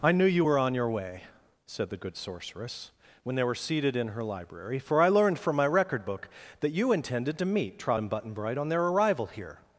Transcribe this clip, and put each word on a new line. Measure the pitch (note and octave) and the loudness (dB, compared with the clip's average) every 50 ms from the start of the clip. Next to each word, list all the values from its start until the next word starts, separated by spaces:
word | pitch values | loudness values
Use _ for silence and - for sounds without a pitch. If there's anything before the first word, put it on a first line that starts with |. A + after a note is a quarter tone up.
| - | 4
"I | D#3 | 4
knew | F3 F3+ F#3 | 4 6 4
you | F#3+ F3+ F3 | 4 4 4
were | E3 D3+ D3 | 4 4 4
on | C#3 C3 B2+ B2+ | 4 2 2 0
your | B2+ A#2+ A#2 | 0 0 0
way," | A2+ G#2 F#2+ F#2 F2+ F#2 - - - - _ _ _ _ _ | -2 -4 -4 -6 -12 -14 -16 -20 -20 -20 _ _ _ _ _
said | - - - G#2+ F#2 | -16 -6 -6 -6 -6
the | G#2 | -6
good | F2+ - F#2+ E2 | -8 -8 -10 -10
Sorceress | - - G2+ F2+ F2 - - - F#2+ A2+ A#2+ - - - - _ _ _ - - _ _ | -10 -12 -12 -12 -12 -12 -14 -12 -12 -12 -12 -12 -14 -16 -18 _ _ _ -20 -20 _ _
when | B2 C3 | -4 -2
they | C3 | 0
were | B2+ B2 A#2+ | 0 0 -2
seated | - - - D#3+ D#3 C#3 C#3 B2 | -4 -4 -2 -2 0 0 0 0
in | B2 A#2 A2 G2+ | 0 -4 -4 -4
her | A#2 A2+ | -6 -6
library, | G#2+ G2+ F2+ F2 - E2+ E2+ F2 G#2+ B2+ C3+ | -6 -6 -8 -10 -12 -14 -14 -8 -8 -8 -8
"for | - - D#3 D3+ | -2 2 4 6
I | E3 F#3 | 6 6
learned | G3+ G#3 G#3 G3+ F3 - | 6 6 4 4 2 0
from | - F3 D3 | 0 0 2
my | C#3+ C#3+ | 2 2
Record | C#3+ D#3 F#3+ F#3 F#3 C#3+ A#2 F#2+ | 4 4 2 2 2 -2 -4 -4
Book | G#2 G2 - - - - - - - - _ | -6 -6 -6 -8 -16 -20 -20 -20 -20 -8 _
that | - D3+ | -2 -2
you | D#3 F3 A#3 C4+ A3+ | 0 0 2 2 2
intended | E3+ C3 - B2+ A#2+ B2 C#3+ D#3 - | 0 0 -2 -4 -2 -2 -2 -2 -2
to | F3+ | -2
meet | F#3 G3+ G#3+ C#3 F#2+ - - | 0 0 0 -2 -4 -6 -6
Trot | - C#3 A#2+ | 0 0 0
and | A2+ A2 G2+ | 0 0 -2
Button | A2 G#2+ - A2+ | -4 -4 -4 -8
Bright | G#2+ G#2+ G#2+ A2 B2 C#3+ | -8 -4 -4 -4 -2 -2
on | D3 D#3 | -2 -2
their | E3 E3+ | 0 0
arrival | E3+ F3 F3+ G3 G#3+ G#3+ F#3 B2+ A2 | 0 2 2 2 2 2 2 0 -4
here." | - - A2 F2+ D#2 - - _ _ _ | -6 -8 -12 -12 -12 -14 -18 _ _ _